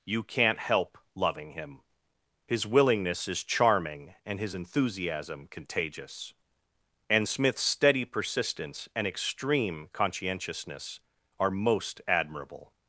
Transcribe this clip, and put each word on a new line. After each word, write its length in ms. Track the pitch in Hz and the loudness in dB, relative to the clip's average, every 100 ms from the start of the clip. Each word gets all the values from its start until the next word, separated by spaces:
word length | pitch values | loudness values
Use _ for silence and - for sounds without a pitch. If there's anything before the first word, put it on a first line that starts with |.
You 180 | - 110 | -2 -4
can't 360 | 110 - 113 110 | -2 2 2 2
help 380 | - 107 87 - _ | 2 2 2 -8 _
loving 360 | - 90 76 76 | 0 0 0 -10
him. 280 | 147 76 71 _ _ _ _ _ _ _ | -10 -10 -14 _ _ _ _ _ _ _
His 200 | 117 104 | -4 4
willingness 600 | 127 135 107 92 87 - | 6 6 4 0 -2 -4
is 140 | 87 | -6
charming, 680 | - - 117 101 80 73 73 - | -4 4 6 6 2 -8 -14 -16
and 140 | - 98 | -8 -4
his 160 | 107 90 | -4 -4
enthusiasm 920 | 87 143 127 95 87 76 76 71 69 | -2 0 0 -2 -4 -4 -6 -12 -12
contagious. 840 | - 73 - 80 73 67 - - _ _ _ _ _ _ _ _ | -14 -6 -4 -4 -8 -14 -12 -14 _ _ _ _ _ _ _ _
And 200 | 107 107 | 2 2
Smith's 360 | - 135 - | 2 2 2
steady 420 | - - 143 135 | -2 4 4 4
persistence 840 | 117 110 - - - - 76 - - | -2 -4 -2 -2 -2 -4 -8 -10 -8
and 120 | - 101 | -4 -2
extreme 840 | - - - 135 147 104 80 76 | -2 -6 -4 0 0 0 -4 -10
conscientiousness 1080 | - 98 - 92 95 - - - 71 - - _ _ _ _ | -2 -2 0 -4 -4 -6 -8 -10 -12 -12 -14 _ _ _ _
are 120 | 95 | 0
most 500 | 95 113 104 - - - | 2 2 2 0 -10 0
admirable. 680 | 87 78 76 69 69 73 _ | 2 2 -8 -10 -14 -18 _